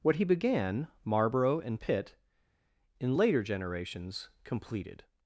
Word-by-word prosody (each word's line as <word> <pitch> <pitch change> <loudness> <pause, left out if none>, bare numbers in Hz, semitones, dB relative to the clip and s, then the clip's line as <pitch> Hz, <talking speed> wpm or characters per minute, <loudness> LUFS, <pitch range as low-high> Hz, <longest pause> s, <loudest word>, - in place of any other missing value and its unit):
What 155 0 +5
he 205 - +2
began, 170 - +2 0.2
Marlborough 115 +7 +3
and 115 -8 -5
Pitt, - - -2 0.8
in 125 +1 0
later 205 - +5
generations, 95 -1 -6 0.2
completed. - - -7
115 Hz, 115 wpm, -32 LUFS, 100-155 Hz, 0.8 s, What